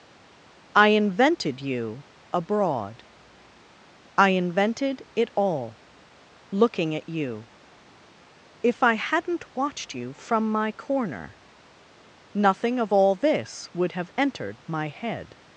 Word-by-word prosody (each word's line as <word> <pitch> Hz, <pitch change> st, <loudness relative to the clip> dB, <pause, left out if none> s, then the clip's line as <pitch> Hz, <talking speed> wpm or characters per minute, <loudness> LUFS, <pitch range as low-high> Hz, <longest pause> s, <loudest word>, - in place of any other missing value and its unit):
I 210 Hz, +1 st, +10 dB
invented 210 Hz, -, +2 dB
you 125 Hz, -1 st, -6 dB, 0.3 s
abroad; 175 Hz, -, -2 dB, 1.1 s
I 195 Hz, +1 st, +8 dB
invented 200 Hz, +9 st, 0 dB
it 230 Hz, 0 st, +1 dB
all, 150 Hz, -, -2 dB, 0.7 s
looking 195 Hz, -7 st, +2 dB
at 160 Hz, -, -9 dB
you. 125 Hz, -9 st, -6 dB, 1.2 s
If 240 Hz, +3 st, +1 dB
I 235 Hz, -2 st, +7 dB
hadn't 325 Hz, +9 st, -2 dB
watched 280 Hz, -, -4 dB
you 125 Hz, +1 st, -9 dB
from 220 Hz, +5 st, -1 dB
my 215 Hz, 0 st, 0 dB
corner, 270 Hz, +2 st, -5 dB, 1.0 s
nothing 205 Hz, +5 st, +2 dB
of 215 Hz, -3 st, -1 dB
all 195 Hz, -1 st, +6 dB
this 295 Hz, +9 st, -1 dB
would 180 Hz, -1 st, -1 dB
have 180 Hz, -1 st, -6 dB
entered 255 Hz, -, -2 dB
my 155 Hz, -2 st, -4 dB
head!" 225 Hz, +10 st, -9 dB
195 Hz, 110 wpm, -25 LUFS, 155-230 Hz, 1.2 s, I